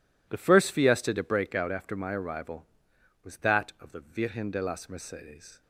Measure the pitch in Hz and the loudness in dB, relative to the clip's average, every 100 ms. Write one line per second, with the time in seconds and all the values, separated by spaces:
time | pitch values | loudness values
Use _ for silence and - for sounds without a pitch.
0 | _ _ _ - - 190 190 - 135 117 | _ _ _ -6 6 6 6 2 4 4
1 | - 101 90 107 95 95 90 95 - 101 | 0 -4 0 -2 0 -2 -2 -4 -6 -8
2 | 95 101 87 80 80 82 - _ _ _ | -6 -6 -6 -8 -10 -12 -14 _ _ _
3 | _ _ 92 - 110 107 104 _ 76 85 | _ _ -20 -2 2 2 0 _ -16 -16
4 | 71 - 117 113 104 98 95 85 - 92 | -10 -4 -4 -4 -4 -4 -4 -6 -10 -14
5 | - 87 78 76 - - | -12 -16 -16 -20 -20 -20